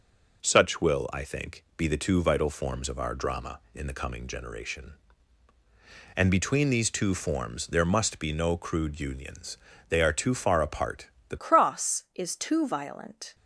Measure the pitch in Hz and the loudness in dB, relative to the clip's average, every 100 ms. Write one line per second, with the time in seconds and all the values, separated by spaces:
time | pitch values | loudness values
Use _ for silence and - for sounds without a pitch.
0 | _ _ _ _ - 110 95 - 82 69 | _ _ _ _ 4 6 6 2 2 2
1 | 64 71 71 67 71 - _ - 80 73 | -2 -6 -8 -8 -8 -12 _ -4 0 0
2 | - 92 82 71 76 - 69 64 65 64 | 2 4 4 2 0 -2 -6 -4 -6 -4
3 | 62 65 67 65 - - _ - 71 64 | -6 -4 -4 -4 -8 -14 _ -10 -8 -6
4 | 64 58 64 65 60 55 57 - 62 78 | -8 -8 -10 -10 -10 -10 -10 -10 -14 -20
5 | _ _ _ _ _ _ _ _ - - | _ _ _ _ _ _ _ _ -20 -20
6 | - - 92 95 - 139 143 123 113 - | -8 2 4 4 2 2 4 2 0 0
7 | 104 90 - 69 57 60 - 85 85 110 | 0 0 0 -2 -4 -8 0 2 4 4
8 | - - 78 76 85 85 - 85 78 73 | 0 -2 -4 0 0 0 -2 -2 -2 -4
9 | 69 65 69 - - - - - _ 82 | -8 -8 -12 -14 -14 -16 -18 -20 _ 4
10 | 80 - 127 123 101 85 73 - 57 - | 4 4 0 0 2 4 2 -2 -4 -4
11 | - _ _ - - 320 170 - - - | -16 _ _ -12 4 6 6 0 -4 -4
12 | _ - 175 - - 320 277 147 143 - | _ -8 -6 -6 -2 0 0 -4 -6 -12
13 | - - - - | -14 -14 -18 -18